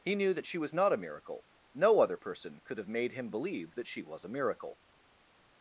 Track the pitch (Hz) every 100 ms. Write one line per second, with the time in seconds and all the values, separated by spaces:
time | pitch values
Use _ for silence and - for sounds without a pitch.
0 | - 202 196 165 - 175 147 160 196 135
1 | 82 73 - 76 _ _ _ 131 202 202
2 | 104 87 101 87 87 73 - 107 95 113
3 | 120 123 120 107 175 131 82 - 117 -
4 | 82 80 92 135 123 90 73 - _ _
5 | _ _ _ _ _ _